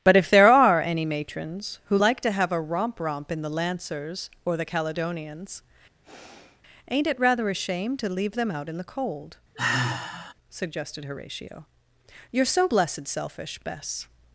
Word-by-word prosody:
'But 185 0 +9
if 190 - +4
there 205 +2 +11
are 250 -11 +8
any 165 -1 -2
matrons 155 +6 -6
who 200 - +2
like 215 +5 +4
to 230 - +1
have 190 -3 0
a 170 - 0
romp 170 +7 -4
romp 150 -1 -5
in 160 -2 -4
the 155 - -5
Lancers 170 0 -5
or 175 -1 -1
the 165 -1 -4
Caledonians, 165 +1 -5 1.3
ain't 290 +5 +1
it 285 -5 -1
rather 250 -4 +3
a - - -2
shame 195 +6 -3
to 220 -5 -3
leave 195 +2 -3
them 235 0 -2
out 145 -4 -7
in 160 +1 -8
the 185 - -7
cold?' 270 +7 -7 1.1
suggested 150 -4 -8
Horatio. 140 0 -11 0.7
'You're 260 +2 +3
so 365 +8 +3
blessed 170 - 0
selfish, - - -7
Bess.' - - -8
180 Hz, 160 wpm, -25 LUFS, 160-210 Hz, 1.3 s, there